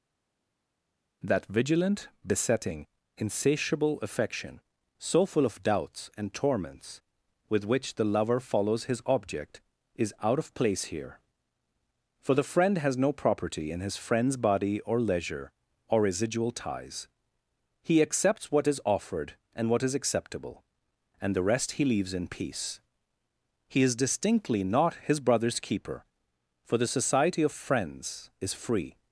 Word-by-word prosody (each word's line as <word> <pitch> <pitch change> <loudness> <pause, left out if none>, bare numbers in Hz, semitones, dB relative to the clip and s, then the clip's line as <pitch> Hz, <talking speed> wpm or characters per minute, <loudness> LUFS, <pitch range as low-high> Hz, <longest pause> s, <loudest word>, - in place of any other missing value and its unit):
That - - +1
vigilant, 165 - +1 0.2
besetting, 75 -2 0 0.3
insatiable 150 +7 +1
affection, - - -4 0.4
so 165 +4 +4
full 155 -7 +2
of 100 -4 -7
doubts 105 -3 -1
and 105 -2 -7
torments, 95 - -3 0.5
with 105 -2 +1
which 130 +4 0
the 110 - 0
lover 110 +4 +2
follows 110 -2 0
his 125 -3 -3
object, 100 - -2 0.3
is - - -1
out - - +2
of - - -11
place - - 0
here; - - -10 1.0
for 135 - +2
the 145 - +4
friend 180 +4 +3
has 140 -4 0
no 140 +3 +3
property 80 - -1
in 85 - -6
his 100 0 -4
friend's 125 +3 +1
body 100 -2 +1
or 115 +2 0
leisure 85 - -2 0.3
or 110 -1 +3
residual 115 +4 0
ties; 65 - -8 0.8
he 160 -2 +5
accepts 195 +7 +2
what 145 0 +3
is 145 -2 +1
offered 100 -1 -2 0.2
and 115 0 -1
what 120 +2 +3
is 130 +2 +1
acceptable, 140 - -3 0.6
and 95 0 -2
the 90 +1 +1
rest 125 +8 +1
he 150 - +3
leaves 100 -7 +1
in 90 -2 -4
peace. - - -6 0.9
He 135 - +3
is 130 -2 +5
distinctly 135 - +1
not 165 - +3
his 150 0 0
brother's 120 -2 +3
keeper, - - -6 0.6
for 120 - +1
the 120 -2 +1
society 150 +5 +3
of 150 - +3
friends 90 - -3
is - - -2
free. - - -3
120 Hz, 140 wpm, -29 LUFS, 100-140 Hz, 1.0 s, he